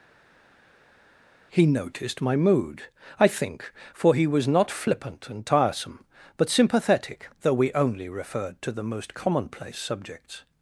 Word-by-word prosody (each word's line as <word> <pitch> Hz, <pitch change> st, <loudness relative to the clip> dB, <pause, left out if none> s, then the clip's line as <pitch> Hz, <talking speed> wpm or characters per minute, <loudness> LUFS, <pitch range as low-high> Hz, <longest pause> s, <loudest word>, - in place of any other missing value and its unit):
He 175 Hz, -3 st, +6 dB
noticed 130 Hz, -2 st, -2 dB
my 130 Hz, 0 st, +1 dB
mood, 155 Hz, -, +2 dB, 0.3 s
I -, -, +8 dB
think, -, -, -4 dB, 0.2 s
for 165 Hz, -1 st, +5 dB
he 160 Hz, -, +2 dB
was 145 Hz, -3 st, +1 dB
not 175 Hz, +8 st, +3 dB
flippant -, -, -5 dB
and 105 Hz, +2 st, -12 dB
tiresome, 145 Hz, +3 st, 0 dB, 0.3 s
but -, -, +1 dB
sympathetic 230 Hz, -5 st, +2 dB
though 150 Hz, -3 st, +2 dB
we 130 Hz, +1 st, +2 dB
only 115 Hz, -11 st, -1 dB
referred 95 Hz, -1 st, -8 dB
to 130 Hz, -, -6 dB
the 110 Hz, -1 st, -8 dB
most 110 Hz, -2 st, -8 dB
commonplace -, -, -4 dB
subjects. -, -, -9 dB
135 Hz, 135 wpm, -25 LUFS, 110-160 Hz, 0.3 s, I